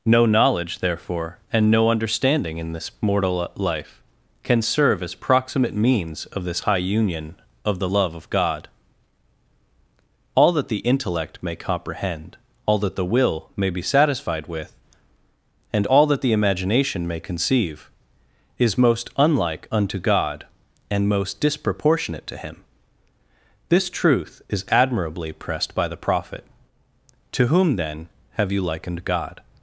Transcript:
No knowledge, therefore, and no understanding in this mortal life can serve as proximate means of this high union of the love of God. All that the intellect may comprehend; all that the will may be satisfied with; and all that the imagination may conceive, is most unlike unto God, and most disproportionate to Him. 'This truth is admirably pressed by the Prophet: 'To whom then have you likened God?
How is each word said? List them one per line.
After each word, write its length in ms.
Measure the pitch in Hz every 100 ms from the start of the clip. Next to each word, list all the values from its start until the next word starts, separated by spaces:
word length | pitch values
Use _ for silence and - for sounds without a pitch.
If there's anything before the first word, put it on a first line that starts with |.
No 200 | 110 117
knowledge, 540 | 117 107 131 95 87 -
therefore, 580 | 92 82 - 85 82 - _
and 160 | 110 107
no 200 | 113 113
understanding 640 | 113 110 - 131 151 85 80
in 140 | 82
this 180 | 82 - _
mortal 500 | 104 101 95 90 87
life 460 | - 95 78 - - _ _ _ _
can 220 | - 120
serve 400 | 107 - 143 95
as 100 | 87
proximate 640 | - - 131 123 135 123
means 500 | 104 117 120 82 80 -
of 160 | 98
this 180 | 90 85
high 160 | - 95
union 580 | 92 104 107 80 78 - _ _
of 140 | 107 95
the 120 | 92
love 280 | 101 90
of 140 | 82 -
God. 400 | 101 87 78 - _ _ _ _ _ _ _ _ _ _ _ _ _ _ _ _
All 180 | - 156
that 160 | 165 -
the 100 | 104
intellect 640 | 120 131 104 85 80 -
may 140 | 87 82
comprehend; 800 | - 87 - 82 95 80 82 - _ _
all 140 | - 107
that 160 | 98
the 100 | -
will 440 | 90 120 127 80 - -
may 120 | 95
be 120 | 90
satisfied 680 | - 139 151 131 - 80 78
with; 260 | 80 78 _ _ _ _ _ _ _ _ _ _
and 120 | 107
all 220 | 101 135 147
that 120 | 143
the 140 | 127
imagination 760 | 107 104 92 92 120 135 95 85
may 120 | 82
conceive, 680 | - 87 - 131 87 76 - _ _ _ _ _ _ _
is 180 | 117 123
most 320 | 120 117 - -
unlike 500 | 156 135 85 78 -
unto 260 | 110 98 98
God, 480 | 107 98 76 73 - _ _ _ _
and 180 | 101 101
most 320 | 101 95 -
disproportionate 880 | 147 - 110 90 147 160 - 85 -
to 100 |
Him. 300 | - - - _ _ _ _ _ _ _ _ _ _ _
'This 220 | 175 -
truth 520 | - 170 113 78 - -
is 160 | 98 -
admirably 640 | 117 131 117 82 85 80
pressed 400 | 78 - 78 - -
by 100 | 85
the 100 | 82
Prophet: 480 | - 90 - - - _ _ _ _ _ _ _ _
'To 160 | - 123
whom 300 | 170 185 98
then 320 | 78 78 85 _ _
have 180 | - 98
you 100 | 98
likened 440 | 87 82 - 85
God? 360 | - 87 73 - _ _